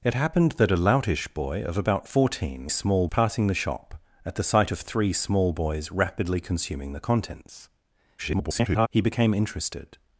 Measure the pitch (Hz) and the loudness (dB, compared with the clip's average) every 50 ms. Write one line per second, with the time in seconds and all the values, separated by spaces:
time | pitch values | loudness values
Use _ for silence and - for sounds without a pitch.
0 | - 123 117 127 143 160 - 175 170 156 - - 110 - 95 85 87 101 120 139 | 0 0 0 0 -2 0 4 4 4 4 6 4 4 4 4 4 4 4 4 4
1 | - - 78 - - - _ 78 69 67 73 104 - 85 85 101 90 107 98 - | 2 0 -2 -2 -4 -6 _ -6 -4 -4 -4 -4 -4 -2 -4 -2 2 2 0 0
2 | - - - 135 135 127 - - 85 73 65 64 65 73 - - - 101 98 95 | -2 0 2 2 2 2 2 -2 -6 -6 -6 -8 -8 -6 -6 -2 0 2 2 2
3 | 90 85 - - 117 107 - - 107 98 92 - - - 64 - - - - - | 2 2 2 2 2 2 2 0 0 2 0 0 -2 -4 -4 -6 -10 -16 -18 -18
4 | _ _ _ _ - 87 - - 95 - - 107 104 - 107 - - - - 113 | _ _ _ _ -12 -8 -4 -4 -2 2 4 2 4 2 -2 -8 -8 -4 -2 0
5 | 104 98 90 - - - 101 98 92 90 82 85 80 78 78 78 78 - 85 92 | 0 0 0 -2 -2 0 0 2 2 2 0 0 -2 -2 -2 -4 -6 -6 -2 -2
6 | 95 87 - - 92 87 90 87 - - 92 82 - - - 69 71 69 71 71 | -2 -2 -2 -4 -2 -2 -2 -4 -2 -4 -4 -4 -4 -6 -8 -8 -8 -10 -10 -8
7 | - - 117 113 - - - - - - - - - _ _ _ _ _ _ _ | -2 0 0 0 0 -4 -12 -14 -14 -20 -20 -20 -20 _ _ _ _ _ _ _
8 | _ _ _ - - - - 98 - 80 - - 117 - 127 110 113 - - 117 | _ _ _ -12 -6 -2 -2 -2 -2 -2 -2 -2 0 0 2 0 0 2 2 2
9 | 101 110 - - 117 110 104 101 107 - - - - - - - - _ - _ | 0 2 0 2 2 2 4 2 0 -2 -2 -8 -8 -8 -8 -10 -14 _ -20 _
10 | _ _ _ | _ _ _